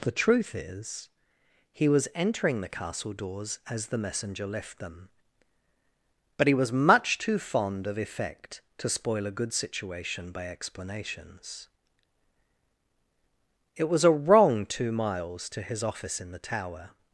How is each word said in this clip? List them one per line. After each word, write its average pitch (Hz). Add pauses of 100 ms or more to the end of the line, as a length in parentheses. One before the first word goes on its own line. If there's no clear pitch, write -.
The 123
truth -
is, 92 (600)
he -
was 143
entering 170
the 90
castle 92
doors 101
as 113
the 120
messenger 101
left -
them, 87 (1300)
but 143
he 139
was 127
much 156
too 220
fond 98
of 104
effect - (180)
to 117
spoil 107
a 101
good 113
situation 90
by 90
explanations. 90 (2000)
It 165
was 160
a 170
wrong 151
two 117
miles 92
to -
his 107
office -
in 90
the 90
Tower. 90 (220)